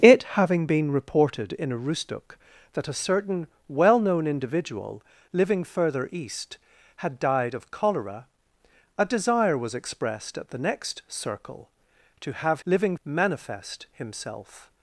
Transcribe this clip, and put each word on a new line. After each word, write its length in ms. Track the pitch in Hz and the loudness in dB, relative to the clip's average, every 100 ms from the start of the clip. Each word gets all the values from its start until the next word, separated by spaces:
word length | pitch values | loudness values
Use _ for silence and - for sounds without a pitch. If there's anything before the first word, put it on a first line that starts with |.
It 220 | 220 254 - | 12 10 6
having 340 | - 180 175 | 0 2 2
been 280 | 156 156 151 | 2 2 2
reported 600 | 139 - 156 139 - 101 | -2 0 2 2 2 -8
in 220 | - 139 | -4 -4
Aroostook 640 | 117 131 160 - 107 _ - _ - _ | -4 -4 -6 -8 -12 _ -20 _ -20 _
that 160 | - 139 | -8 -6
a 60 | |
certain 540 | 131 - 190 202 185 156 _ - | -8 -2 -2 0 -6 -6 _ -8
well 320 | 139 185 240 | 4 6 6
known 260 | 208 170 156 | 4 2 0
individual, 760 | 143 123 160 165 110 104 110 _ _ _ | -2 -2 -4 -4 -8 -10 -12 _ _ _
living 280 | 180 185 196 | -2 0 0
further 460 | 170 - 165 135 127 | -2 0 0 0 -6
east, 480 | 180 120 - - - _ _ _ - | -8 -10 -12 -14 -18 _ _ _ -8
had 220 | 175 131 | -8 -2
died 340 | 143 135 120 | 0 0 -2
of 160 | 120 - | -6 -12
cholera, 560 | - 208 180 98 104 - _ _ _ _ _ _ - | -2 0 0 -6 -12 -18 _ _ _ _ _ _ -4
a 60 | |
desire 540 | 202 233 208 233 214 139 | -2 0 0 2 2 0
was 160 | 117 | -2
expressed 640 | 117 - - 123 107 - - | -6 -10 -6 -4 -4 -10 -12
at 140 | - | -10
the 60 | 123 | -6
next 440 | 160 277 - - _ | -4 -4 -10 -12 _
"circle" 600 | - - 104 - - - _ _ _ _ _ | -10 -8 -8 -12 -18 -20 _ _ _ _ _
to 100 | - | -12
have 300 | 120 160 156 - | -4 -2 -2 0
living 280 | 185 196 175 | 0 0 -2
"manifest" 840 | 151 151 196 147 - 101 - - - | -4 -2 0 -2 -8 -12 -12 -18 -18
himself. 800 | - 120 - - 107 101 - - _ | -12 -12 -10 -12 -12 -16 -20 -20 _